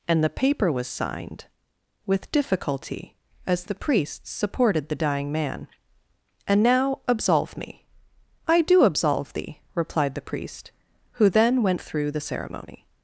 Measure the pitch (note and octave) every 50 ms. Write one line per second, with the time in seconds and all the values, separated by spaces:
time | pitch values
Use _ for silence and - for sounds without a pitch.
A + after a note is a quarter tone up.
0 | _ - E3+ D#3+ D3+ D#3 - - C4 C#4 C#4+ - A3 F3 C#3 B2 B2 - - -
1 | A2+ C#2 - E2+ - - - - - _ _ _ _ _ _ _ _ _ _ _
2 | _ - F#3+ F#3+ - - - D4 C#4 - G3 - - - C#3 C3+ - - - -
3 | - - _ _ _ _ _ _ - - F3+ F3 - - G3+ _ - - C#4 G3
4 | C#3+ - - - - - - - - - - - B3+ A3 F3+ D#3 D3 - D#3 C#3
5 | D#3+ D3 C#3+ C#3 C#3+ C#3+ D3 D#3+ D#3 C3+ - - C#3+ - _ _ _ _ _ _
6 | _ _ _ _ _ _ _ _ _ - G3+ G3+ G#3+ A#3+ B3+ B3+ C4+ C#4 C4+ -
7 | _ - B3 A3 - - E3+ D3 D3+ - - - - - - _ _ _ _ -
8 | _ _ _ _ _ _ _ _ _ - E4 F4 D#4+ - F4+ F#4 C#4 G3 D3 -
9 | - D3+ C#3+ - C#3+ - - D#3+ - - D#3 _ _ _ _ E3+ D#3+ - - D#3+
10 | D3 C#3 C3+ D3 - - - - - - - - - - _ _ _ _ _ _
11 | _ _ _ - A3 G3 F3+ G#3+ A3 A#3+ C4 B3+ A3 F#3+ F3+ E3 - - - D3+
12 | D3 D3 C#3+ D3+ - - B2+ - - - - - - - - _ _ _ _ _